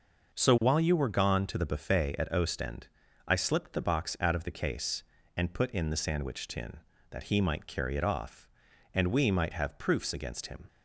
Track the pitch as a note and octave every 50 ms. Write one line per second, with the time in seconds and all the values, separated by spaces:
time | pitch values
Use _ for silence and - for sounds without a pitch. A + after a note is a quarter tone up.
0 | _ _ _ _ _ _ _ - - C3 B2 A#2+ A2+ B2 C#3+ D#3+ E3 E3 F3+ D#3+
1 | C#3+ A#2 F#2+ G2 G2 G2 F#2+ F#2+ G2 - - E2+ E2+ D2 D#2 D2 - - G2 F2
2 | D2+ C#2 C#2+ C#2+ D#2 D#2+ E2 F2 E2+ E2 - - B1+ A#1 A#1 - - - _ _
3 | _ _ _ _ _ - - F#2 - - D3+ F3 - - - E3+ - - E2+ D#2+
4 | - - - - F#2+ F2 E2 E2 - E2+ - - - D2 A#1 - - - - -
5 | - _ _ _ _ _ _ - F2+ F2 - - B2+ - - G2 D#2+ D#2 D#2 D2+
6 | - - D#2 D2 C#2 C2 A#1 - - - - - A#1 A1+ - - - _ _ _
7 | _ _ - A#1+ - - G#2 G2+ G2 E2+ D2 - - - - - C2 B1+ C#2 C#2+
8 | D#2 G2+ F2+ B1+ A1+ - - - - _ _ _ _ _ - _ _ _ - F#2+
9 | F#2 F2+ G#2+ C#3 C#3+ A2 F#2+ F2+ E2 - - F2 D2 D2 - _ - - E3+ A#2
10 | - - - D2 - B1 A#1 - - - - - D#2+ - _ _